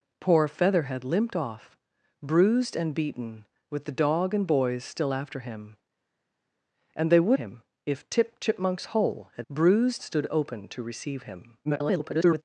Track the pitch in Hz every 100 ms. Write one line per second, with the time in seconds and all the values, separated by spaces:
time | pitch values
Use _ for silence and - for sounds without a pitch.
0 | _ _ - 165 151 - 180 190 135 131
1 | 127 180 226 180 127 107 - _ _ _
2 | _ _ 139 165 202 240 247 - 165 147
3 | 151 - 117 110 104 _ _ 147 143 135
4 | 147 160 185 208 180 143 127 123 - -
5 | 143 135 143 131 120 110 104 107 _ _
6 | _ _ _ _ _ _ _ _ _ -
7 | 160 170 175 262 110 117 _ _ - 139
8 | _ - 226 _ - 208 185 180 - 220
9 | 165 - - - 113 143 170 214 247 240
10 | - 156 139 160 143 110 98 - 117 113
11 | 147 139 117 92 - _ 151 147 147 175
12 | - 151 175 160